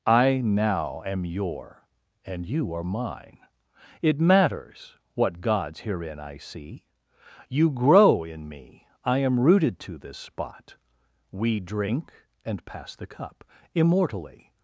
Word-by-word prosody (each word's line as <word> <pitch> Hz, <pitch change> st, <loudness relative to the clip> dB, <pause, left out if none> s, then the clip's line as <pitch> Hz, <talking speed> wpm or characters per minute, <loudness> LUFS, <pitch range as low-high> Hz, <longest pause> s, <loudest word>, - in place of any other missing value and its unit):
I 130 Hz, +3 st, +5 dB
now 105 Hz, -2 st, -1 dB
am 95 Hz, -2 st, -4 dB
your 90 Hz, +1 st, -7 dB, 0.4 s
and 90 Hz, -2 st, -8 dB
you 140 Hz, -, -3 dB
are 85 Hz, 0 st, -5 dB
mine: 110 Hz, +7 st, -7 dB, 0.6 s
it 155 Hz, -2 st, +2 dB
matters 185 Hz, 0 st, +2 dB, 0.2 s
What 85 Hz, +1 st, -1 dB
Gods 90 Hz, -7 st, -2 dB
herein 85 Hz, -8 st, -7 dB
I 75 Hz, -1 st, -12 dB
see: 75 Hz, +1 st, -14 dB, 0.6 s
You 155 Hz, +5 st, +2 dB
grow 145 Hz, -, +6 dB
in 80 Hz, -2 st, -12 dB
me, 70 Hz, -4 st, -18 dB, 0.2 s
I 125 Hz, +1 st, +1 dB
am 130 Hz, -2 st, +1 dB
rooted 160 Hz, -, +4 dB
to -, -, -11 dB
this -, -, -14 dB
spot, -, -, -11 dB, 0.6 s
We 110 Hz, +2 st, -1 dB
drink 105 Hz, -, -4 dB, 0.3 s
and -, -, -6 dB
pass -, -, -13 dB
the -, -, -12 dB
cup, -, -, -14 dB, 0.3 s
immortally. 165 Hz, -, 0 dB
110 Hz, 130 wpm, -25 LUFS, 85-140 Hz, 0.6 s, grow